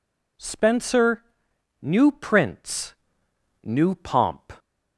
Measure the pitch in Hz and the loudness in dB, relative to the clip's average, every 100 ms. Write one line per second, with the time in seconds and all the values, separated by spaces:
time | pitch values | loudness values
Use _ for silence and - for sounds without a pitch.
0 | _ _ _ _ - - 214 233 - 247 | _ _ _ _ -16 -2 0 0 -2 0
1 | 233 226 _ _ _ _ _ _ 135 190 | 0 -2 _ _ _ _ _ _ -2 2
2 | 294 - - 208 117 - - - - _ | 2 2 0 2 2 -6 -12 -12 -12 _
3 | _ _ _ _ _ _ - 120 175 185 | _ _ _ _ _ _ -6 0 0 -2
4 | - 127 98 69 - - _ _ _ | -2 0 0 -2 -20 -20 _ _ _